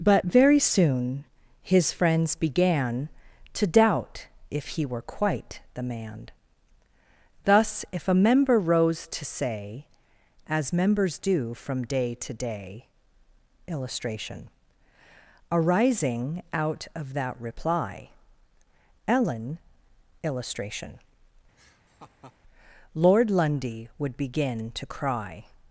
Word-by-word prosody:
But 200 -1 +5
very 265 +10 +7
soon 140 - +2 0.4
his 185 -2 +4
friends 160 -3 +2
began 150 -5 +1 0.4
To 210 - +1
doubt 220 +2 +3 0.2
if 145 -1 -6
he 160 - -3
were 125 -4 -6
quite 205 -3 -4
the 125 - -7
man: 115 -3 -9 1.2
Thus, 215 +1 +4
if 180 -5 -7
a 185 - +4
member 245 +5 +6
rose 165 -2 +2
to - - -6
say 115 -1 -6 0.6
(As 155 -2 -2
members 190 -1 +2
do 155 - -1
from 130 +2 -5
day 120 -1 -2
to 125 +2 -8
day), 110 -2 -9 0.8
[Illustration] 125 - -7 1.0
"Arising 170 - +1
out 155 0 -3
of 145 -5 -9
that 130 -3 -4
reply!" 160 +9 -4 1.0
ellen 155 - 0 0.6
[Illustration] 125 -8 -6 2.0
Lord 190 +8 +6
Lundy 130 - -1
would 140 -4 -5
begin 125 -5 -3
to 110 - -8
cry. - - -5
150 Hz, 100 wpm, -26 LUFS, 125-180 Hz, 2.0 s, very